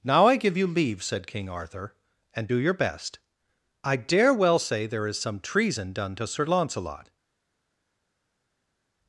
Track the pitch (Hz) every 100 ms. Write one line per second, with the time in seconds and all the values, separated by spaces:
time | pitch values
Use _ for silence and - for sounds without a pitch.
0 | 123 147 214 262 208 175 190 170 143 95
1 | - 104 92 107 95 87 82 98 101 _
2 | _ _ _ - 104 123 147 190 110 76
3 | - - _ _ _ _ _ _ 139 135
4 | 113 180 254 247 180 170 - 110 110 110
5 | 107 104 117 104 - 196 220 110 95 95
6 | 98 95 110 - 147 180 156 - 85 71
7 | - _ _ _ _ _ _ _ _ _
8 | _ _ _ _ _ _ _ _ _ _